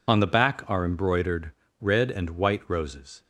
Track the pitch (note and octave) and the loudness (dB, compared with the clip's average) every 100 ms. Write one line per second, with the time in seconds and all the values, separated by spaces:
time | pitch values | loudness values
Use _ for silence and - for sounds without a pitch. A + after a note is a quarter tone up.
0 | - G#2+ G2+ A2+ C3 - - F#2+ F2 F2 | 2 2 4 4 2 -2 -4 -2 -2 0
1 | F#2+ F2+ F2+ E2+ D#2+ _ _ _ G2+ G#2 | 0 2 0 -4 -8 _ _ _ 0 2
2 | B2 G2+ E2+ E2 G2+ G2+ - E2+ D2+ C#2 | 2 -2 -6 0 0 0 -2 -4 -4 -10
3 | C2+ - | -18 -20